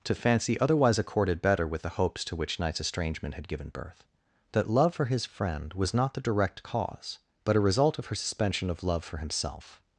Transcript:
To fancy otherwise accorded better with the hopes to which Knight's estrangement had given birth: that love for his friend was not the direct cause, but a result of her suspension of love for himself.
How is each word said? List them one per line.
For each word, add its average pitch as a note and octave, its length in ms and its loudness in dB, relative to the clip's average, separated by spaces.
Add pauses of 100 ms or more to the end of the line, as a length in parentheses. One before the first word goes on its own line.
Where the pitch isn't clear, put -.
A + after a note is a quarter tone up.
To G2+ 100 0
fancy A#2+ 440 2
otherwise C#3 380 4
accorded F#2+ 440 0
better F#2 260 2
with D#2 160 -4
the E2 60 -4
hopes - 360 0
to - 100 -6
which D#2+ 240 -4
Knight's E2 200 -2
estrangement D#2+ 560 -4
had D2 120 -10
given C#2 220 -6
birth: - 340 -12 (480)
that - 180 0
love C#3+ 260 4
for C#3+ 140 -2
his A#2+ 180 -2
friend D2+ 480 -6
was F#2+ 200 0
not B2+ 200 0
the C3+ 80 -8
direct G2+ 440 0
cause, - 560 -6 (260)
but G#2+ 120 4
a G#2+ 40 6
result A2+ 380 4
of - 80 -8
her A2 80 -6
suspension - 560 -2
of F2 140 -4
love E2+ 220 0
for - 140 -10
himself. D#2+ 600 -6 (180)